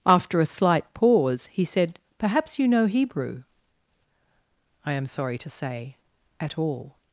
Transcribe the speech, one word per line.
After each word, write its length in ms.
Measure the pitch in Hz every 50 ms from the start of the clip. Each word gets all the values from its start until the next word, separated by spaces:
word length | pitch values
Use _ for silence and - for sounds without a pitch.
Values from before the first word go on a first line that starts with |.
| _
After 340 | 190 185 175 - - - 170
a 60 | 160
slight 480 | - - - 190 175 170 156 - _ _
pause, 540 | - 226 240 240 190 139 131 127 123 -
he 180 | - - - 180
said, 340 | - - 196 175 170 170 - _ _ _
"Perhaps 400 | _ 220 202 214 311 311 - -
you 100 | - 269
know 180 | 247 240 233 226
Hebrew?" 560 | 202 196 254 269 247 - 143 127 120 117 123 127 _ _ _ _ _ _ _ _ _ _ _ _ _ _ _ _ _ _ _ _ _ _ _ _ _ _ _ _
"I 80 | 151
am 140 | 143 139 135
sorry 320 | 131 - - 135 127 120 123
to 100 | - 147
say, 480 | - - 151 131 123 120 120 135 - _ _ _ _ _ _ _ _ _
at 180 | 160 143 -
all." 420 | 165 160 160 139 120 127 139 _ _ _ _